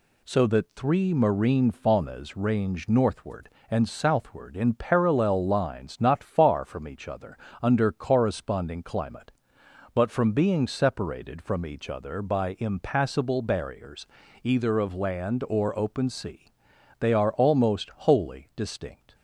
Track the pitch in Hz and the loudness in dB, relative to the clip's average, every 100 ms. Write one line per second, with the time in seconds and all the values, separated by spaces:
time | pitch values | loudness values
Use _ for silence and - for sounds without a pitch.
0 | _ _ - 135 120 110 - - 135 180 | _ _ -2 2 4 2 0 -6 -2 0
1 | 185 160 107 101 117 135 127 - 113 107 | 0 2 2 4 2 4 2 2 2 2
2 | 71 64 73 98 104 107 95 87 92 117 | 0 -8 -12 -6 -2 -2 -2 -4 0 2
3 | 127 - - 57 - _ _ 113 110 - | 2 -2 -16 -16 -20 _ _ 0 0 0
4 | 151 143 - - - 76 120 113 - 175 | 0 0 -4 -18 -14 -2 -2 -2 2 2
5 | 175 135 110 95 92 101 82 64 67 - | 4 2 2 2 2 0 -2 -8 -16 0
6 | 120 143 - - 151 76 67 82 76 67 | 2 2 0 4 4 4 -6 -10 -12 -12
7 | - 62 110 - - - 117 120 110 - | -12 -12 -14 -20 -20 -4 2 4 4 0
8 | - 131 113 - - 98 85 85 - 104 | 2 2 2 -2 -4 -4 -4 -8 -6 -6
9 | 71 58 - _ _ _ - - - - | -6 -12 -20 _ _ _ -20 -20 -4 0
10 | 120 - 113 107 190 120 85 - 135 - | 0 2 2 4 2 2 0 0 0 0
11 | 87 64 - 82 - 92 80 71 - 67 | -6 -6 -10 -12 -4 -4 -4 -10 -10 -10
12 | 69 87 101 98 92 95 113 95 - 139 | -8 -8 -4 -2 -2 -4 -4 -4 -4 -2
13 | 139 - 127 127 113 95 69 65 117 73 | -2 -2 -2 -4 -2 -2 -4 -12 -18 -18
14 | - - - - 117 127 117 110 104 90 | -20 -20 -20 -8 0 0 2 0 -2 -2
15 | 98 90 92 123 - 107 104 - 107 - | -4 -4 -4 -4 -2 0 0 -2 -4 -2
16 | 127 - - - _ _ _ _ _ _ | -4 -4 -12 -14 _ _ _ _ _ _
17 | 117 110 104 - 135 147 113 101 - - | 2 4 2 4 2 4 2 0 -6 -2
18 | - 131 73 65 - - 104 - 69 - | 4 4 2 -12 -16 -8 -8 -8 -14 -16
19 | _ _ | _ _